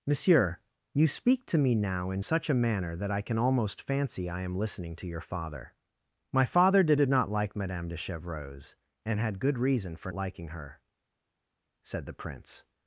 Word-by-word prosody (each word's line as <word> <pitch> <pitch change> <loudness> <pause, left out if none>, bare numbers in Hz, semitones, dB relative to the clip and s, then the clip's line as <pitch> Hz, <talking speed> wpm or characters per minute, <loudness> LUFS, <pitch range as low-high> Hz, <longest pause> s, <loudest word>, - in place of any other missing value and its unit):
"Monsieur, 140 - +4 0.4
you 155 +3 +6
speak 250 - +2
to 165 - +2
me 130 -4 +4
now 95 -4 -1
in 95 +1 -2
such 160 +10 0
a 130 -4 +3
manner 100 -8 0
that 100 +4 -4
I 100 0 0
can 110 +2 -3
almost 120 -3 +1
fancy 135 -10 -1
I 90 +1 -5
am 90 0 -4
listening 95 -5 -3
to 90 - -8
your 85 -1 -6
father." 80 -3 -8 0.6
"My 130 -1 +4
father 185 +6 +6
did 150 -2 +4
did 145 -2 +3
not 130 -6 +3
like 105 -1 -1
Madame 95 -4 -4
de 85 - -6
Chevreuse, 80 -5 -8 0.3
and 110 -1 -1
had 110 -4 -1
good 135 +4 +1
reason 120 -10 0
for 95 - -8
liking 95 -3 -6
her," 75 -4 -11 1.0
said - - -5
the - - -9
prince. - - -9
100 Hz, 185 wpm, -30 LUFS, 90-130 Hz, 1.0 s, you